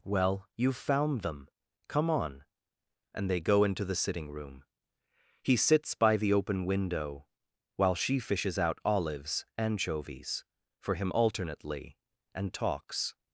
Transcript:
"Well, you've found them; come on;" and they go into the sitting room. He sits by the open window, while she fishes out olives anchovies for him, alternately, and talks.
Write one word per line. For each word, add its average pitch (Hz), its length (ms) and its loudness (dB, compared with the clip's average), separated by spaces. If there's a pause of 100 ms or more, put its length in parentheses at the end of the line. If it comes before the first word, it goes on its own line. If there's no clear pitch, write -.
"Well, 95 520 0
you've 127 220 0
found 143 440 0
them; 73 280 -6 (380)
come 160 220 0
on;" 78 360 -2 (680)
and 95 160 -2
they 92 100 2
go 101 240 4
into 98 220 0
the 90 100 -2
sitting 82 360 -4
room. 71 320 -10 (800)
He 131 120 4
sits - 400 2
by 110 220 4
the 101 160 2
open 98 320 2
window, 85 600 -2 (480)
while 95 200 4
she - 240 -2
fishes 95 400 -2
out 82 260 0
olives 80 600 -2 (120)
anchovies 92 840 -4 (360)
for 98 160 -2
him, 92 180 -2
alternately, 78 840 -2 (360)
and 98 200 -4
talks. - 600 -4 (200)